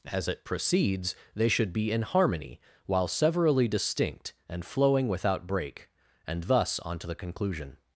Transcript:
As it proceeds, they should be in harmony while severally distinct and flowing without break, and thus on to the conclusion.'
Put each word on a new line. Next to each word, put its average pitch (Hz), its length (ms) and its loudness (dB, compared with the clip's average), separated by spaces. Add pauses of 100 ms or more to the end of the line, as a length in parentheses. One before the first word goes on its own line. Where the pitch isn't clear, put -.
As 95 220 -2
it - 180 -6
proceeds, 95 680 0 (200)
they 110 120 2
should 110 240 2
be 107 200 0
in 113 100 0
harmony 120 580 0 (260)
while 92 220 2
severally 156 600 2
distinct - 680 -2 (160)
and 87 160 -6
flowing 135 420 2
without 92 400 -2
break, - 420 -4 (360)
and 85 180 -4
thus 104 360 2
on 85 200 -4
to 85 80 -8
the 85 80 -4
conclusion.' 85 600 -4 (180)